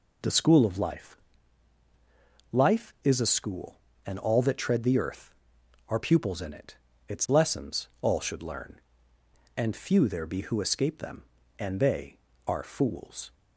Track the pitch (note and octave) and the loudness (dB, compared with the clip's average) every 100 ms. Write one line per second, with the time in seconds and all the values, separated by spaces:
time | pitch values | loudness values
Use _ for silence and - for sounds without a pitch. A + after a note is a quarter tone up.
0 | _ _ A2+ - - D#3+ A2 F#2 F2 - | _ _ -2 2 6 6 6 0 -4 -6
1 | - - _ _ _ _ _ _ _ _ | -18 -20 _ _ _ _ _ _ _ _
2 | _ _ _ _ _ A#2+ C#3+ A3+ - _ | _ _ _ _ _ 4 4 4 -2 _
3 | C#3 B2+ A2+ - A2+ F2+ - - _ _ | 0 2 2 0 -2 -8 -10 -16 _ _
4 | - F#2+ A2 A2+ B2+ B2+ - A#2+ B2 C3 | -10 -6 2 2 2 -2 -2 0 2 0
5 | D2+ - - _ _ _ _ _ - A2 | 0 -8 -20 _ _ _ _ _ -6 -4
6 | - E3 G#2+ E2+ D#2 D2 - - _ _ | 2 2 2 -6 -8 -12 -18 -20 _ _
7 | _ G#2 - C#3+ D#3+ - C#2 - - _ | _ -6 2 2 2 -4 -8 -10 -12 _
8 | A#2+ E2+ - D#2+ D#2+ C#2 - - _ _ | -2 0 -4 -8 -8 -10 -12 -20 _ _
9 | _ _ _ _ _ - A2+ - - G3 | _ _ _ _ _ -4 -4 -4 2 4
10 | A#2+ F2 D#2+ F#2 - A2 F#2+ - C#3+ D3+ | 4 0 -4 -6 -2 -4 -2 -2 -2 -4
11 | - - - _ _ - G2+ F#2+ C3+ D#2 | -12 -12 -20 _ _ -8 -6 0 0 0
12 | C#2 _ _ _ - E2+ - - C3+ E2+ | -8 _ _ _ -6 -4 -6 -2 -2 -2
13 | - - - _ _ | -12 -16 -18 _ _